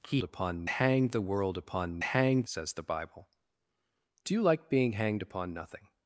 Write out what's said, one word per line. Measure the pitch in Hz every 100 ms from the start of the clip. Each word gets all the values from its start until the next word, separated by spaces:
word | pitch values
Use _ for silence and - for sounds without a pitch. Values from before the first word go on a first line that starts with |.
| -
"He | 139
upon | 90 - 92 87
hanged | 85 - 131 131 127
the | 117
world | 98 98 95 90
upon | - 92 87 85
hanged," | - 127 131 131
says | 120 - 80
the | -
Bible. | 78 80 80 - 90 _ _ _ _ _ _ _ _ _
Do | -
you | 208
like | 196 160 -
being | 135 127
hanged | 104 110 104
upon | 95 95 90
nothing? | 82 78 - 98 _